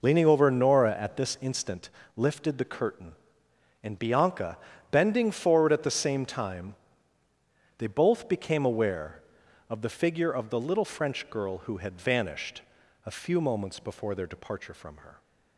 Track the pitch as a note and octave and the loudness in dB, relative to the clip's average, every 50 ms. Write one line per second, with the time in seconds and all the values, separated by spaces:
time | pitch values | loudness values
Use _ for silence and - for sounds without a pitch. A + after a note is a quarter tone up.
0 | - B2+ D3+ E3+ E3 D#3 D3+ C#3 C#3+ C#3 B2+ B2 B2+ C3+ C#3 C3+ B2 A2 G2+ - | 4 4 4 6 6 6 6 6 6 4 4 4 4 6 6 6 6 4 2 -2
1 | G#2+ G#2 - - C3+ - - - - C3 B2+ - - - F#2 F2 - - _ - | -6 -6 -4 -4 -4 -4 -4 -6 -6 -6 -6 -6 -6 -6 -8 -8 -10 -18 _ -20
2 | - _ _ - A#2+ D3 D3 - - D#3+ C#3+ B2+ C3 - - - B2 G#2+ - - | -20 _ _ 0 0 0 0 0 -4 -4 -2 -2 -4 -6 -2 -4 -4 -4 -4 -8
3 | F#2 E2 D#2 _ _ _ _ _ _ _ _ _ _ _ _ _ - G#2+ G#2 F#2 | -18 -18 -18 _ _ _ _ _ _ _ _ _ _ _ _ _ -10 -10 -6 -4
4 | A#2 A2+ A#2+ C#3 E3 F#3 F3+ - F#2+ E2 E2+ - - - - - _ _ - C#3+ | -2 0 2 2 2 2 0 -4 -8 -8 -8 -14 -20 -20 -20 -20 _ _ 4 4
5 | F#3 G#3+ G#3 B3 A#3 A3 F#3+ - - F3+ E3 D#3+ D#3 D3+ D3+ D3 D3+ D3 - - | 4 4 2 2 0 0 -2 0 2 4 6 6 6 4 4 2 2 -2 -2 0
6 | - D3 C#3 C3+ C3 - - C3+ A2 F#2+ F#2 F2+ F2 G2 G2 _ _ _ _ _ | -2 0 -2 -2 -4 -4 -6 -6 -6 -6 -6 -8 -10 -12 -14 _ _ _ _ _
7 | _ _ _ _ _ _ _ _ _ _ _ _ _ _ _ - A#2 G#2+ - - | _ _ _ _ _ _ _ _ _ _ _ _ _ _ _ -8 -8 -4 2 4
8 | D#3+ G3+ A#3 - - - F3+ - - - D#3+ D3+ C3+ B2+ A#2 A2 A2+ G2+ F#2 E2 | 4 4 4 2 0 -4 -4 -4 0 0 0 2 2 2 2 2 2 2 0 -2
9 | D2+ D#2 - - - _ _ _ _ _ _ _ _ _ A#2 A2 A2 A2+ - - | -8 -10 -14 -18 -20 _ _ _ _ _ _ _ _ _ -8 -6 -6 -8 -2 0
10 | - E3+ D#3+ E3+ E3+ E3 C3 C3 A2 G#2+ B2+ A#2 A#2+ D#3 F#3 A3 G#3 - - - | 0 0 2 0 -2 0 0 -2 -4 -2 -4 -4 -2 0 -2 -2 -2 -4 -4 -4
11 | D#3 C#3 B2 - - - - A2 G2+ F#2+ F#2+ F#2 - - G#2+ F#2 F#2+ G2+ F2 F2+ | -2 -2 -2 -6 -10 -8 -6 -4 -4 -4 -6 -8 -6 -8 -8 -6 -6 -10 -10 -4
12 | - C3 B2+ B2 G#2+ E2+ D2 - - - - - - _ _ _ _ _ _ _ | 0 0 0 2 0 -2 -6 -10 -12 -12 -14 -16 -20 _ _ _ _ _ _ _
13 | _ G#2+ - - - - F3 F3 D#3+ C#3 A#2 G#2 G2 F#2+ - - - A2 - - | _ -14 -14 -10 -4 -2 -2 0 0 0 -2 -2 -4 -8 -10 -10 -12 -12 -10 -8
14 | - G#2 G2 F#2 F#2 E2 F2 - - - G#2+ F#2+ - - F2+ - - D#2+ D2 D2 | -6 -6 -4 -6 -6 -8 -10 -16 -10 -8 -8 -8 -8 -14 -18 -16 -16 -18 -18 -18
15 | - E2 - - _ _ _ _ _ _ _ | -20 -20 -20 -20 _ _ _ _ _ _ _